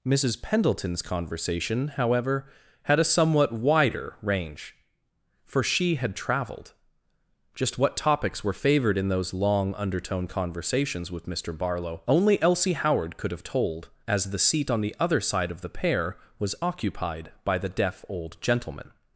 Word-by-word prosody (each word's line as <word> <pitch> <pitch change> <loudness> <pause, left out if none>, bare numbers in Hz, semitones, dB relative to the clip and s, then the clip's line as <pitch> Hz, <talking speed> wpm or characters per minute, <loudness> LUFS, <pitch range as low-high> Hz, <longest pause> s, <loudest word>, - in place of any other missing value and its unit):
Missus 130 -3 +3
Pendleton's 100 - 0
conversation, 85 - -2
however, 135 0 0 0.3
had 145 +1 +4
a 165 - +5
somewhat 160 -4 +5
wider 135 +3 +2
range, 90 -8 -4 0.7
for - - 0
she 180 -1 +2
had 125 -9 -3
traveled. - - -4 0.8
Just - - -1
what - - +1
topics 150 -1 +1
were 100 -2 -1
favored 140 -7 +3
in 95 0 0
those 95 0 -1
long 100 0 +1
undertone 95 -2 -4
conversations 90 +2 -2
with 85 0 -9
Mister 85 -1 -4
Barlow 85 0 -5
only 200 +4 +5
Elsie 180 +2 +5
Howard 145 - 0
could - - -4
have - - -8
told, 80 +1 -3 0.2
as 100 -3 +1
the 100 - -5
seat 145 - +5
on 115 -3 +1
the 105 0 -3
other 165 -3 +2
side 90 -3 +1
of 85 +1 -10
the 90 - -7
pair - - -2 0.2
was 100 -2 -1
occupied 90 - -4
by - - +1
the - - -4
deaf - - -2
old 85 -4 -8
gentleman. 120 0 -2
105 Hz, 155 wpm, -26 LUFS, 90-140 Hz, 0.8 s, a